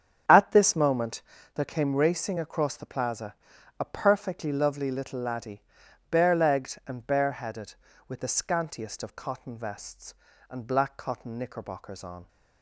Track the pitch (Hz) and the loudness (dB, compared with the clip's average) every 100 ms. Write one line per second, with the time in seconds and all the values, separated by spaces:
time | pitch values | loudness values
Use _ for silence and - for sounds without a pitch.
0 | _ _ - 175 202 208 196 160 147 127 | _ _ 8 8 10 6 6 2 2 2
1 | 117 - _ - - - 143 165 143 139 | -4 -8 _ -20 -12 -6 -4 -2 0 2
2 | 156 175 - 175 156 - 147 - - 139 | 2 0 -4 -6 -4 -2 -4 -4 -8 -4
3 | 123 113 104 - _ - - _ - - | -4 -4 -10 -12 _ -20 -20 _ -10 2
4 | 202 202 - 170 156 139 147 143 139 131 | 4 4 0 -6 -4 0 0 0 -4 -4
5 | 135 131 123 117 113 104 _ _ - _ | -6 -6 -4 -6 -8 -14 _ _ -20 _
6 | _ 165 175 170 156 139 131 - - 127 | _ 4 4 4 4 2 -2 -14 -10 -12
7 | - 139 139 123 120 110 104 - _ - | -2 0 0 -2 -8 -8 -12 -16 _ -20
8 | _ 131 127 - - 170 160 - 110 - | _ -8 -4 -4 -2 -2 -2 -8 -10 -8
9 | 107 - - 131 - 113 113 101 - - | -12 -8 -8 -8 -12 -8 -8 -10 -16 -18
10 | - - _ _ _ 127 113 131 135 - | -20 -20 _ _ _ -14 -2 0 0 -4
11 | - 123 - 117 123 - 104 92 - 98 | -8 -8 -8 -8 -8 -10 -10 -12 -12 -14
12 | 92 87 87 _ _ _ | -14 -16 -18 _ _ _